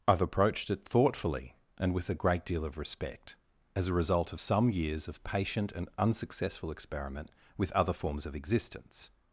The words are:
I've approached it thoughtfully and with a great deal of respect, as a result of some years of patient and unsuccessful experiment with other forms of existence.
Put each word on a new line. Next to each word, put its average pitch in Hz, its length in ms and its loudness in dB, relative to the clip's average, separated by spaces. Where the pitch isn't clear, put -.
I've 95 140 6
approached 98 480 2
it 95 140 -2
thoughtfully 92 720 2
and 92 160 2
with 90 160 -2
a 92 60 0
great 87 300 0
deal 80 200 -2
of 71 120 -8
respect, - 580 -8
as 90 120 0
a 92 60 0
result 87 400 2
of 80 80 -4
some 113 320 4
years 78 380 -2
of - 140 -12
patient 98 500 -2
and 87 160 -6
unsuccessful 95 720 -2
experiment 71 600 -8
with 95 160 -2
other 95 200 2
forms 76 320 -4
of 76 100 -8
existence. - 760 -4